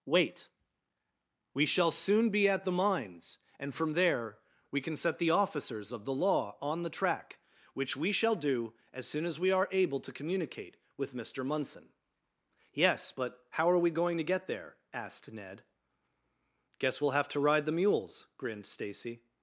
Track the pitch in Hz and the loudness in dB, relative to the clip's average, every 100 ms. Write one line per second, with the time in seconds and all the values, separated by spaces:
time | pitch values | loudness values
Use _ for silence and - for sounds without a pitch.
0 | - 170 147 - - _ _ _ _ _ | 4 4 4 -2 -20 _ _ _ _ _
1 | _ _ _ _ _ 143 147 - 170 - | _ _ _ _ _ 0 2 4 4 4
2 | - 214 233 208 196 190 190 180 202 190 | 4 4 4 4 4 2 0 2 2 2
3 | 101 85 - - _ - 143 - 160 156 | -2 -10 -14 -14 _ -8 -8 -2 -2 2
4 | 180 131 113 107 _ _ _ 143 147 151 | 2 2 -4 -10 _ _ _ -4 -2 -2
5 | 175 - 165 170 190 147 - 110 101 117 | -2 0 2 2 2 -2 -4 -6 -6 -6
6 | 113 135 190 160 104 - 143 165 170 - | -4 0 2 2 0 -4 -4 -2 -4 -2
7 | 190 123 - - _ _ - - 135 131 | -2 -2 -8 -20 _ _ -12 -6 -4 -2
8 | 180 - 226 208 147 123 113 _ _ 131 | 0 2 2 2 2 0 -2 _ _ -10
9 | - 151 170 147 185 190 185 190 175 135 | -6 -2 -4 0 2 2 2 2 2 0
10 | 131 - 156 185 165 - 90 _ _ - | -4 -8 -4 -2 -2 -6 -12 _ _ -8
11 | 135 123 110 - 131 151 139 - 78 _ | -6 -4 -6 -4 -2 -2 -4 -8 -14 _
12 | _ _ _ _ _ _ _ - 175 139 | _ _ _ _ _ _ _ 2 2 2
13 | - - 123 - _ - 170 180 175 160 | -6 -4 -4 -6 _ 0 4 4 4 2
14 | 175 170 156 180 185 107 80 - _ 127 | 0 0 0 -2 -2 -6 -6 -18 _ -10
15 | 104 - - 110 95 104 _ _ _ _ | -6 -8 -8 -12 -12 -14 _ _ _ _
16 | _ _ _ _ _ _ _ _ 131 127 | _ _ _ _ _ _ _ _ -2 0
17 | 143 139 139 147 143 151 147 165 202 151 | 0 2 0 2 4 4 2 2 2 2
18 | 92 - - - 123 107 98 - 107 98 | -2 -12 -16 -8 -8 -6 -6 -6 -6 -6
19 | 120 117 _ _ | -8 -10 _ _